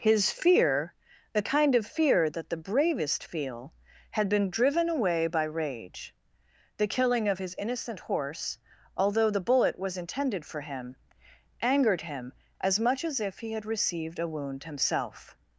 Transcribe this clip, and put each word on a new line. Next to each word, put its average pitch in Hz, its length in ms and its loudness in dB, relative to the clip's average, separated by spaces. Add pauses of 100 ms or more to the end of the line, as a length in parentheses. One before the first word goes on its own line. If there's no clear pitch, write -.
His 214 280 4
fear, 170 640 2 (360)
the 208 120 0
kind 285 320 4
of 220 100 2
fear 226 460 4
that 160 180 -8
the 170 80 -2
bravest 208 680 0
feel, 135 520 -8 (380)
had 214 180 0
been 202 200 2
driven 285 400 2
away 180 380 2
by 165 160 0
rage. 147 720 -6 (640)
The 208 100 2
killing 240 400 2
of 190 140 0
his 185 180 -6
innocent 226 440 -6
horse, 151 580 -4 (360)
although 208 360 2
the 196 160 -2
bullet 233 320 4
was 185 180 -4
intended 202 480 -4
for 151 160 -8
him, 131 360 -8 (680)
angered 240 400 2
him 135 320 -8 (260)
as 196 180 0
much 240 240 0
as 302 160 -4
if 202 200 -4
he 220 140 -6
had 220 120 -6
received 170 540 -4
a 165 100 -2
wound 143 360 -6
himself. 143 760 -4 (220)